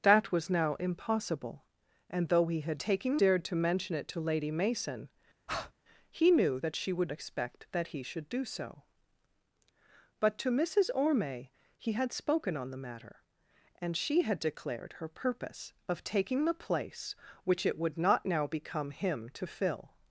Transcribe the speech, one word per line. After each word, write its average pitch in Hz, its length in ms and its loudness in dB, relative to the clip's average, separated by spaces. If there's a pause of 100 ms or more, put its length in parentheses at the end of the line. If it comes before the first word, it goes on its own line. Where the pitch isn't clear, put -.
That 208 280 6
was 170 180 0
now 165 260 4
impossible, 180 880 -2 (440)
and 175 200 -2
though 170 180 6
he 165 140 0
had 147 200 -4
taking 254 420 0
dared 190 300 4
to 185 80 -4
mention 170 400 0
it 147 140 -4
to 165 120 -6
Lady 156 300 0
Mason, 156 580 -2 (1000)
he 349 220 4
knew 160 280 4
that 160 160 -2
she - 180 -2
would 170 200 0
expect - 600 -8
that 170 180 -2
he 139 140 -6
should 151 240 -8
do 262 160 -2
so. - 400 -10 (1400)
But 214 200 2
to 254 120 0
Missus 330 380 2
Orme 175 600 0 (280)
he 226 160 -2
had 240 180 -2
spoken 285 460 -2
on 131 140 -6
the 127 60 -8
matter, 120 440 -12 (580)
and 170 160 -2
she 302 280 2
had 214 160 0
declared 143 540 -4
her 165 140 -8
purpose - 680 -6 (140)
of 175 160 -4
taking 254 420 0
the 330 100 2
place - 600 -4 (300)
which 180 200 0
it 175 120 2
would 160 200 -2
not 180 280 2
now 156 220 0
become 143 440 -4
him 139 400 -2
to - 160 -6
fill! - 460 -4 (180)